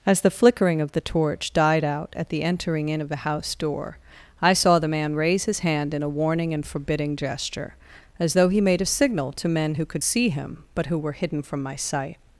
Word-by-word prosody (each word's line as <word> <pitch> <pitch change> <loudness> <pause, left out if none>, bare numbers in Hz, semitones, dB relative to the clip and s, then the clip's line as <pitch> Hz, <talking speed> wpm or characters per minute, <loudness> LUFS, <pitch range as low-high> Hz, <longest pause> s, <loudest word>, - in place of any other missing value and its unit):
As 195 -2 +5
the 195 - +5
flickering 190 -8 +4
of 150 -1 -4
the 160 - -1
torch 155 -3 -2
died 155 -1 +4
out 150 +1 -3
at 160 - -5
the 155 -2 -3
entering 165 -2 -1
in 155 0 -2
of 145 - -7
the 150 - -4
house 150 +1 -3
door, 155 -3 -6 0.4
I 175 +2 +7
saw 175 -2 +6
the 160 - -2
man 155 -1 -1
raise 170 +5 +2
his 215 -3 -1
hand 150 -4 -1
in 145 - -2
a 145 - -2
warning 160 +2 -1
and 150 -1 -4
forbidding 150 0 -3
gesture, 140 -1 -6 0.4
as 165 -3 +1
though 180 0 +6
he 205 +3 +2
made 185 -2 +3
a 195 - 0
signal 190 - +1
to 170 - -4
men 155 -2 0
who 160 +1 -3
could 160 -1 -5
see 240 +7 +3
him, 150 -2 -6
but 170 -4 -3
who 170 0 -1
were 150 -1 -4
hidden 160 -3 -4
from 140 -1 -7
my 135 +1 -8
sight. 135 0 -4
155 Hz, 230 wpm, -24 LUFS, 150-175 Hz, 0.4 s, I